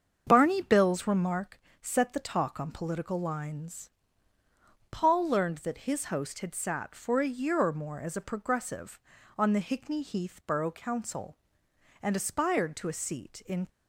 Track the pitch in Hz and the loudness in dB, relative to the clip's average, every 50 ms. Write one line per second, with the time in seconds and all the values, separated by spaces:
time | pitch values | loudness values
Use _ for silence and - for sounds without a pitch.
0 | _ _ _ _ _ - 240 240 277 330 381 392 359 - 220 202 196 180 180 180 | _ _ _ _ _ 8 8 8 8 6 4 0 4 6 6 6 8 6 2 0
1 | - 214 202 190 175 180 180 180 196 _ - _ _ _ _ _ - - - 254 | 0 0 2 2 2 0 0 -2 -4 _ -16 _ _ _ _ _ -10 -2 0 0
2 | 247 240 - 277 - - - 190 143 120 - - 143 156 - - 170 165 170 170 | 0 2 -2 -8 -8 -2 -2 0 -2 0 -4 -8 -8 -8 -6 -6 -6 -4 -4 -4
3 | 160 - 185 175 180 165 156 151 147 151 151 147 156 165 - - - - _ _ | -4 -4 -4 -4 -2 -4 -4 -6 -6 -8 -8 -8 -10 -12 -14 -16 -18 -20 _ _
4 | _ _ _ _ _ _ _ _ _ _ _ _ _ - _ _ _ _ - - | _ _ _ _ _ _ _ _ _ _ _ _ _ -20 _ _ _ _ -6 2
5 | - 320 339 359 349 320 254 202 185 170 165 151 - 170 156 - - 247 285 285 | 4 4 6 4 4 2 2 2 2 2 -2 -4 -6 -6 -6 -4 -4 -4 -4 -2
6 | - - 175 143 143 - - - - 175 - - - 185 165 143 - - - - | -2 -4 -2 -4 -4 -4 -8 -10 -10 -8 -8 -6 -4 -4 -4 -4 -6 -10 -14 -12
7 | - - 240 262 285 277 247 247 254 302 349 330 220 170 147 156 151 151 151 143 | -2 0 2 2 2 0 -2 -2 -2 0 2 2 2 2 0 -2 -6 -6 -8 -6
8 | - 165 - 196 - - 233 208 _ - 254 240 - - - 85 85 190 - _ | -6 -6 -6 -6 -6 -6 -8 -6 _ 0 0 0 0 -6 -8 -8 -10 -14 -18 _
9 | _ _ - - - - - - 185 208 208 208 180 - 269 262 - - 302 302 | _ _ -20 -20 -20 -16 -2 2 2 4 4 2 2 0 -4 -4 -2 -4 -4 -4
10 | 277 - - 190 175 180 - - _ - 156 151 156 165 - - - 240 240 240 | -4 -4 -4 -4 -4 -4 -8 -14 _ -2 0 0 0 -2 -4 -6 -6 -4 -4 -4
11 | 220 - - 131 - - - _ _ _ _ _ _ _ _ _ _ _ _ _ | -6 -6 -8 -8 -10 -10 -16 _ _ _ _ _ _ _ _ _ _ _ _ _
12 | - 202 196 190 - - - - 302 359 370 240 175 156 156 - - 165 160 - | -2 -2 0 0 -2 -2 -2 0 0 2 2 2 2 0 -4 -6 -6 -6 -6 -4
13 | - - 170 127 90 - - - - - 190 180 185 - _ _ _ | -6 -6 -6 -6 -8 -14 -18 -18 -8 -4 -4 -4 -4 -6 _ _ _